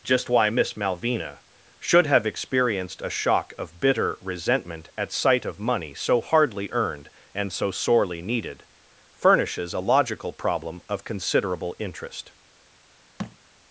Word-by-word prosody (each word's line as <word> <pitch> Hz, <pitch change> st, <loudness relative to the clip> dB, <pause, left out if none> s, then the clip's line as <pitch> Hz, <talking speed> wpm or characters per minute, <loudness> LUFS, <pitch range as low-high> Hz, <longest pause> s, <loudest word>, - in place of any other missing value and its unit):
Just 130 Hz, -1 st, +1 dB
why 115 Hz, -3 st, +5 dB
Miss 110 Hz, -, +1 dB
Malvina 105 Hz, +4 st, -3 dB, 0.4 s
should 175 Hz, -1 st, +5 dB
have 130 Hz, -6 st, +5 dB
experienced 110 Hz, -4 st, -1 dB
a -, -, -4 dB
shock -, -, 0 dB
of 85 Hz, +2 st, -10 dB
bitter 135 Hz, +5 st, +2 dB
resentment 90 Hz, -2 st, -3 dB
at -, -, -3 dB
sight 130 Hz, -1 st, +3 dB
of -, -, -7 dB
money 105 Hz, -, -2 dB
so 120 Hz, -, +1 dB
hardly 115 Hz, -, +2 dB
earned 70 Hz, -1 st, -2 dB, 0.2 s
and 100 Hz, -1 st, -3 dB
so 100 Hz, -, -1 dB
sorely 90 Hz, -3 st, +1 dB
needed 115 Hz, +4 st, -4 dB, 0.5 s
furnishes 85 Hz, 0 st, +3 dB
a -, -, -2 dB
logical -, -, +1 dB
problem 85 Hz, +1 st, -4 dB
of 100 Hz, -1 st, -4 dB
considerable 90 Hz, -4 st, -2 dB
interest. -, -, -9 dB
100 Hz, 130 wpm, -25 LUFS, 90-125 Hz, 0.5 s, why